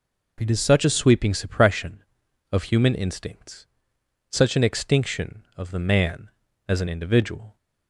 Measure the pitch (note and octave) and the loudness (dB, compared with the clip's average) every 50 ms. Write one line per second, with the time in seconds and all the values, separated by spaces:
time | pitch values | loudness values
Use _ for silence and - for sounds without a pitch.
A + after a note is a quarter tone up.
0 | _ _ _ _ _ _ _ - A2+ A2 A2+ - - - C#3 C#3+ - D3+ - - | _ _ _ _ _ _ _ -6 -2 -2 -2 -2 4 4 4 4 4 0 -2 2
1 | - C3 A#2+ - - G#2 F#2+ - - - - - A#2 G#2 - - - E2+ F#2+ - | 4 4 4 6 4 -2 -2 -4 -8 -10 2 4 4 4 4 0 -10 -12 -16 -18
2 | _ _ _ _ _ _ _ _ _ _ - G2 - - A2+ A2+ B2 C3 B2 - | _ _ _ _ _ _ _ _ _ _ -4 -4 -2 0 2 2 4 2 0 0
3 | G2 F#2 - - - - - _ _ - - - - _ _ _ _ _ _ _ | -4 -6 -6 -8 -12 -14 -14 _ _ -20 -20 -20 -20 _ _ _ _ _ _ _
4 | _ _ _ _ _ _ - - C3+ B2+ - C#3 B2 G#2+ - - - - D3 C3+ | _ _ _ _ _ _ 0 0 0 2 2 0 0 0 0 -4 -2 0 0 0
5 | B2+ - - - - - - G#2+ _ _ _ - F#2 F2+ F#2 F2+ F2 F#2 G2+ G2 | 0 -2 -6 -8 -8 -10 -12 -18 _ _ _ -12 -10 -6 -6 -4 0 2 2 2
6 | F2+ E2+ - - G#2 - _ _ _ _ _ _ _ - F#2+ F2+ F#2 F2 E2 E2+ | 2 0 -2 -8 -18 -20 _ _ _ _ _ _ _ -4 -2 -2 -2 -4 -6 -8
7 | E2+ F2+ A2+ A#2+ G#2+ - - - A2 G#2+ _ _ _ _ _ _ _ | -4 2 2 2 2 0 -10 -12 -14 -20 _ _ _ _ _ _ _